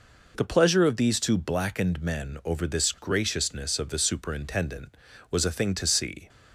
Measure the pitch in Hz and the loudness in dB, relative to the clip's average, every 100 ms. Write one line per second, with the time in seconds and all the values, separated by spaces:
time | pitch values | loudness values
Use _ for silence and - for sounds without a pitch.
0 | - - - - - 175 170 180 165 113 | -20 -20 -20 -6 2 6 6 6 4 4
1 | 120 113 - 107 80 90 98 - 92 80 | 2 2 2 0 2 -2 -2 0 0 0
2 | 85 78 69 71 - 78 80 78 - - | -2 -4 -6 -8 -4 -2 -2 0 -2 -2
3 | - 98 110 82 - 69 69 - 71 78 | -2 -2 0 -2 -4 -4 -4 -4 -4 -2
4 | - 82 - 73 71 101 80 69 - - | -2 -2 -4 -6 -4 -2 -2 -6 -14 -20
5 | - - - 90 85 - 104 92 - - | -20 -20 -4 0 0 0 -2 0 0 0
6 | 57 - - - - | -2 -10 -18 -20 -20